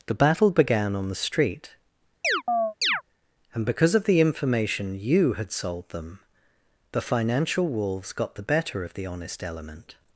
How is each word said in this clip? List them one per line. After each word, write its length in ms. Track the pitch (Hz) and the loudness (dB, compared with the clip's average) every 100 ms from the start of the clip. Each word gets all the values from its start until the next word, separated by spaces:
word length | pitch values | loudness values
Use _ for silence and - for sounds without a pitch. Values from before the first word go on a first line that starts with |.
| - | -4
"The 80 | |
battle 340 | 107 143 165 214 | 4 4 6 4
began 460 | 175 143 110 104 | 6 4 4 2
on 140 | 98 95 | 0 -2
the 120 | 95 | -4
Street, 540 | - - 123 - - _ _ _ _ _ - 1077 - 698 659 640 - - _ _ _ _ _ | -4 0 0 -2 -14 _ _ _ _ _ -4 -4 -2 -2 -2 -2 -4 -4 _ _ _ _ _
and 140 | 117 107 | -4 -2
because 280 | - 165 | 2 4
of 100 | 208 | 4
the 160 | 202 170 | 4 4
information 800 | 156 - 139 120 107 - 98 95 | 4 2 0 0 0 -2 -4 -4
you 360 | 107 180 156 | 2 4 4
had 180 | 98 101 | 0 -4
sold 360 | - 92 87 - | -4 -6 -6 -8
them, 300 | 85 80 95 _ _ _ _ _ _ _ | -10 -10 -14 _ _ _ _ _ _ _
the 100 | 117 | -6
financial 680 | - 120 113 123 160 - 175 | -2 0 2 0 0 0 0
wolves 460 | 113 98 95 95 | -2 -2 -4 -6
got 220 | - 113 - | -6 -6 -6
the 120 | 101 | -2
better 360 | 151 - 104 | -2 -2 -6
of 100 | 85 | -6
the 140 | - 92 | -8 -8
honest 360 | 90 82 - | -8 -10 -8
element. 540 | 90 80 78 80 - - _ | -8 -8 -10 -14 -18 -20 _